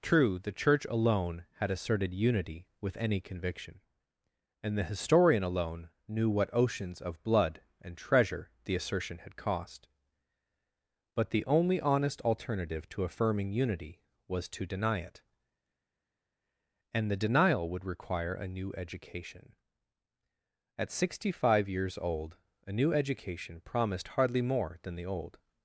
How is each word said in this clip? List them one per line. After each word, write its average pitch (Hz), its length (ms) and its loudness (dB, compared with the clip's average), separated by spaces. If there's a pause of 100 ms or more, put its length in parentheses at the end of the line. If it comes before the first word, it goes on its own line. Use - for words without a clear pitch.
True, 120 380 4
the 101 120 -6
Church 147 340 2
alone 98 600 2 (120)
had 98 140 -2
asserted 95 420 0
unity 92 560 -2 (120)
with 98 160 -4
any 107 220 0
conviction, 90 640 -8 (800)
and 104 140 0
the 101 60 2
historian 127 600 4
alone 85 460 -2 (180)
knew 110 220 0
what 101 240 2
oceans 110 480 0
of 87 220 -8
blood 101 380 2 (180)
and 87 180 -14
treasure 104 540 2 (140)
the 95 100 0
assertion 90 440 -4
had - 160 -18
cost; - 540 -6 (1200)
but 110 160 0
the 107 160 0
only 175 340 2
honest 139 420 0
alternative 92 680 -2
to - 140 -4
affirming 101 500 0
unity 101 480 -2 (260)
was 90 220 -4
to - 160 -6
deny 98 360 -2
it; 82 200 -16 (1700)
and 110 160 0
the 101 80 0
denial 113 500 4
would 90 180 -6
require 90 500 -4
a 98 120 -6
new 92 280 -6
education. - 800 -12 (1200)
At 104 140 -4
sixty - 400 -2
five 107 360 4
years 92 300 -4
old 82 400 -4 (300)
a 101 60 -8
new 135 200 2
education 95 680 -4
promised 107 480 -2
hardly 127 340 2
more 123 400 -2
than 90 140 -6
the 87 100 -6
old. 90 320 -6 (260)